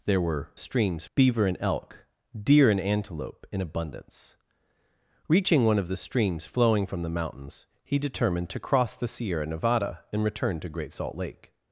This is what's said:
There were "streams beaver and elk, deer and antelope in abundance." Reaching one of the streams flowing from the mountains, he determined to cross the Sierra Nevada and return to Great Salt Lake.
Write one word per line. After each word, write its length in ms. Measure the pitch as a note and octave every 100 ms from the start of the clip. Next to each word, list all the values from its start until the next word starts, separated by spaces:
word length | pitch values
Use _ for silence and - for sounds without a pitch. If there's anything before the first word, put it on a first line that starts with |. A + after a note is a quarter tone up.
There 160 | - F#2+
were 300 | E2+ D2+ D2 -
"streams 480 | - B2+ G#2 E2 -
beaver 320 | - C3 A#2 G2
and 100 | F2+
elk, 440 | G2+ D2+ - - _ _ _ G#2+
deer 320 | G#2 D3 B2+
and 120 | G2
antelope 680 | F#2 G#2 G2 E2 A#1+ - -
in 100 | G2
abundance." 760 | F2 E2 E2 A1 - - - _ _ _ _ _ _ _ _ _ -
Reaching 360 | F3 F3+ D3+
one 140 | A2+ G#2
of 80 | F2
the 100 | F#2
streams 480 | - B2+ G#2 E2
flowing 400 | - - A#2 G#2+
from 180 | F#2+ F2
the 60 | E2
mountains, 580 | E2+ E2+ - C#2 - - _
he 160 | _ C#3+
determined 500 | C#3 - A2 F2 F2
to 100 | A#2
cross 360 | - C3+ A#2+
the 120 | - A#2+
Sierra 380 | - G#2+ E2
Nevada 580 | D2+ D#2+ A#2 A#2+ G2+ - _
and 120 | G#2+
return 360 | G#2+ - A#2+ E2
to 100 | E2+
Great 240 | D#2 C#2+
Salt 220 | - D2
Lake. 380 | E2 E2+ - - _ _